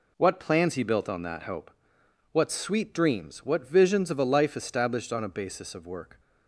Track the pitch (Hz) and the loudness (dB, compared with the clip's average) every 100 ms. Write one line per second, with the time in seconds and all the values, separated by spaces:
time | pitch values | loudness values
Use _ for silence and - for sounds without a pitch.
0 | _ _ 170 180 - 160 170 131 110 110 | _ _ 2 2 0 2 2 0 0 0
1 | 98 90 87 82 - 90 - _ _ _ | -2 -6 -6 -8 -8 -10 -10 _ _ _
2 | _ _ _ 160 151 - - 214 190 - | _ _ _ 0 0 -4 -2 -2 -2 2
3 | 165 110 76 - 117 160 123 175 185 202 | 2 2 -6 -12 -4 -4 2 6 6 4
4 | 180 139 127 143 151 123 - 123 120 120 | 0 0 2 4 2 -2 -6 -2 0 -2
5 | - 117 107 107 95 - - 92 85 90 | -4 -6 -6 -6 -8 -10 -14 -14 -12 -12
6 | 80 - _ _ | -14 -20 _ _